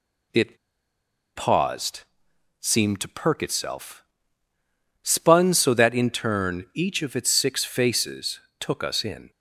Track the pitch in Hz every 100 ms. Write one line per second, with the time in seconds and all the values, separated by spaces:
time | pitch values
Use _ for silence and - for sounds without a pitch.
0 | _ _ _ 117 107 _ _ _ _ _
1 | _ _ _ - - 95 69 64 - -
2 | _ _ _ _ _ _ - 117 104 98
3 | - - 165 147 85 - 67 65 - -
4 | _ _ _ _ _ _ _ _ _ _
5 | - - - 170 185 170 - 117 117 123
6 | 123 - 113 101 92 87 - 143 185 -
7 | 147 127 - - 135 - - - 123 110
8 | 73 67 - - _ _ - 143 73 -
9 | 110 69 60 _